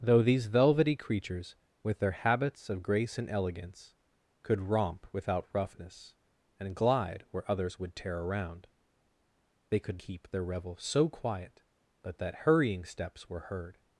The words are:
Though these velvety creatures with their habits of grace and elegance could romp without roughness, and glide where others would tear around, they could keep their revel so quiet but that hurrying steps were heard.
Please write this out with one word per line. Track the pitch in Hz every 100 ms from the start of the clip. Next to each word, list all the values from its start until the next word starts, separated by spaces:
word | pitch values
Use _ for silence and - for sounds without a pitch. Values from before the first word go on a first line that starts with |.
Though | 117 117
these | 117 127 110
velvety | 117 139 151 156
creatures | 143 - 107 - 90 87 - _ _
with | 110 104
their | 98 87
habits | 117 120 139 - -
of | 95
grace | 87 104 117 -
and | 120
elegance | 104 92 85 90 - - _ _ _ _ _
could | - 104
romp | 95 110 95 - -
without | 98 - 92 -
roughness, | 101 98 - 90 - - _ _ _ _ _
and | 98
glide | 90 113 131 92 87 -
where | 92 -
others | 98 90 -
would | 90
tear | - 98 87
around, | 87 101 85 85 - _ _ _ _ _ _ _ _ _ _
they | 107
could | - 92
keep | - 90 -
their | 95
revel | 90 90 90 87
so | - 139 160
quiet | - 120 95 90 _ _ _ _ _
but | 90 87
that | 90 - 156
hurrying | 160 127 92
steps | 87 - 85 - -
were | 87 -
heard. | 95 87 - _